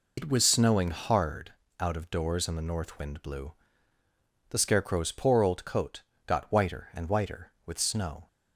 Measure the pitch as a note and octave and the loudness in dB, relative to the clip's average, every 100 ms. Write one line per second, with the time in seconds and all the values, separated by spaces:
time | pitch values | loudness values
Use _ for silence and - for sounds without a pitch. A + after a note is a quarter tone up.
0 | _ - D#3 B2+ - - A#2 G#2 F2+ D#2+ | _ -10 0 2 4 6 6 4 2 -4
1 | - A2 D#2 D2 - _ _ - F2 E2 | 2 2 2 -6 -14 _ _ -6 -4 -4
2 | E2 F2 D#2+ F2 F2 E2 D#2+ E2+ D#2 - | -4 -2 0 -2 -2 -4 -2 -4 -6 -8
3 | C#2+ D2 C#2+ C#2 C2+ - _ _ _ _ | -10 -10 -10 -10 -10 -14 _ _ _ _
4 | _ _ _ _ _ B2 - G2+ - F2+ | _ _ _ _ _ -2 2 2 2 -2
5 | D#2+ - C3+ A#2+ G2 F2+ - A2+ D2+ - | -2 0 4 4 4 0 -4 -4 -4 -10
6 | _ _ - E2+ - G#2 F#2 - - - | _ _ -4 -4 2 2 2 -4 -12 -10
7 | E2 G#2+ G2 - F2+ _ - E2+ - A2 | -2 0 -2 -8 -16 _ -12 -4 -2 -2
8 | B2 - - _ _ | -4 -8 -18 _ _